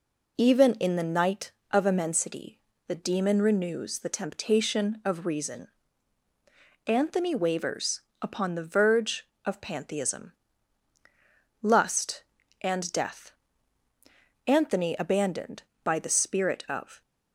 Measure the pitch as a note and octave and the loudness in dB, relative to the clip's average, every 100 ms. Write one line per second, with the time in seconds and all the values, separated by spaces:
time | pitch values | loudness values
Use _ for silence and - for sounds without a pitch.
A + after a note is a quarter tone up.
0 | _ _ _ - B3 B3+ C4+ A3 F3+ F3 | _ _ _ 2 4 8 6 6 0 0
1 | E3 E3+ F3+ G3+ - _ _ G3+ F#3+ F#3 | 0 0 0 -2 -10 _ _ 2 2 0
2 | E3 E3 - - - _ _ _ - E3+ | 0 -2 -4 -10 -16 _ _ _ -10 -6
3 | F#3 F#3 F#3+ G3+ G#3 G#3 F3+ D#3+ - - | -2 0 2 4 4 2 0 -6 -8 -8
4 | F3 - D#3+ - - A3 G#3+ A3 G#3 A3 | -6 -6 -8 -8 2 2 2 0 -2 -2
5 | G3 E3+ F3+ D3+ C#3 A#2+ - _ _ _ | -4 -2 -4 -4 -6 -10 -16 _ _ _
6 | _ _ _ _ _ _ _ _ - A3+ | _ _ _ _ _ _ _ _ 0 0
7 | D#4+ F#4 F4+ C4 E3+ E3 D3 - - - | 2 0 0 0 0 0 -4 -4 -6 -6
8 | _ _ A3 - F#3+ E3+ E3 G3 G#3+ A#3 | _ _ -10 -4 -4 -4 0 4 6 4
9 | A3 - - _ - - - D#3 C3+ D3+ | 0 -8 -12 _ -8 -6 -8 -8 -8 -6
10 | B2+ - - _ _ _ _ _ _ _ | -4 -6 -16 _ _ _ _ _ _ _
11 | _ _ _ _ _ _ G#3 A3+ F#3+ - | _ _ _ _ _ _ 4 4 4 -2
12 | - - _ _ _ _ F#3 F#3 F3+ - | -4 -10 _ _ _ _ -4 -2 -2 -4
13 | B2 - - _ _ _ _ _ _ _ | -4 -8 -20 _ _ _ _ _ _ _
14 | - _ _ _ - D4 D4+ F#3 E3+ D#3+ | -20 _ _ _ 2 2 4 0 0 -2
15 | E3 F#3+ G3 - - - _ _ - D#3+ | 0 2 2 -2 -10 -16 _ _ -2 -2
16 | E3 - - F#3+ F#3 - - C#3 - - | 0 0 0 0 0 -2 -6 -8 -10 -20
17 | _ _ _ | _ _ _